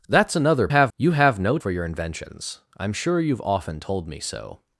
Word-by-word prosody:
"That's 205 +1 +4
another 160 0 +3
have. 140 -5 +4
You 165 +8 +2
have 140 -7 +5
no 95 +2 +1
for 100 - -5
your 90 -2 -3
inventions, 80 -1 -9 0.2
I'm 100 +2 -4
sure 170 +9 0
you've 145 -9 -1
often 85 -6 -3
told 95 -2 -6
me 75 -3 -12
so. - - -9
105 Hz, 200 wpm, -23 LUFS, 90-150 Hz, 0.2 s, have